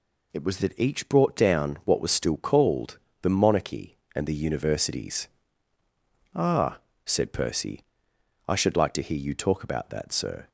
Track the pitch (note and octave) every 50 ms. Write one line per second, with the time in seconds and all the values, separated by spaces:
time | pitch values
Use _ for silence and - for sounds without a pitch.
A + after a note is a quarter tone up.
0 | _ _ _ _ _ _ - D#2 C#2+ F#2 F#2+ - G2+ F#2 - - A2+ C3+ D3+ -
1 | - _ - C#3 C3+ - - - A#2 G2 F2+ D#2 D2 D2 C#2+ - _ - F2 -
2 | - - - - - F2 D#2 - - - - D3 C#3+ G2+ D2 B1+ A1+ - - -
3 | _ _ _ _ - F#2 F#2+ G2 G#2 G#2+ G#2+ F#2+ - - - - G1+ - _ _
4 | _ _ _ - D2+ D2+ D#2 D2 D2+ D#2 D#2 C#2 D2 D#2 D2+ C#2 - - - C2
5 | G1+ - - - - _ _ _ _ _ _ _ _ _ _ _ _ _ _ _
6 | _ _ _ _ _ _ _ - E3+ F3 E3+ C#3+ E2 C2 - - _ _ _ _
7 | _ - - - A#1 - - - C2 A1+ - - - G#1 G1+ - _ _ _ _
8 | _ _ _ _ _ _ _ _ _ - F#2+ - - F#2 E2 E2+ D#2 C#2 - D2+
9 | - - D#2+ D2 C2+ C#2+ C#2 - - F#2+ F#2+ - - - C#2+ A#1 - - - G#1+
10 | - - - - - G1+ G1+ G1+ - _